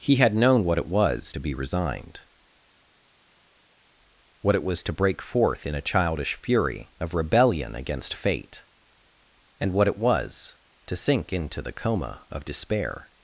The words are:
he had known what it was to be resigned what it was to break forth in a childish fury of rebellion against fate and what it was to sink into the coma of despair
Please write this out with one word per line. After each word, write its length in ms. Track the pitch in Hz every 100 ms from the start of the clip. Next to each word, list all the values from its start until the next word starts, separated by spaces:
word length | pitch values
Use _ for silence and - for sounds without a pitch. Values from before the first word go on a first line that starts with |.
he 120 | -
had 180 | 135 120
known 300 | 107 123 127
what 160 | 87 80
it 80 | 71
was 440 | 98 92 58 -
to 80 | 71
be 140 | 71
resigned 680 | 65 67 90 82 52 - - - _ _ _ _ _ _ _ _ _ _ _ _ _ _ _ _ _ _ _ _ _
what 120 | 101
it 80 | 98
was 200 | 80 90
to 100 | -
break 300 | 80 98 -
forth 440 | - 120 101 60
in 100 | 78
a 60 | 73
childish 540 | - 98 85 78 71
fury 560 | - - 120 73 52 55 _
of 160 | 85
rebellion 640 | 85 78 110 127 82 58 57
against 360 | 69 69 -
fate 520 | - 104 71 - - - _ _ _ _ _ _ _ _ _
and 140 | 95
what 120 | 95 101
it 120 | -
was 580 | 117 90 57 - - - _ _ -
to 100 | 90
sink 380 | - 127 -
into 260 | 90 78 -
the 140 | -
coma 480 | - 113 107 62 50 -
of 140 | 71 -
despair 640 | - - 107 69 50 - _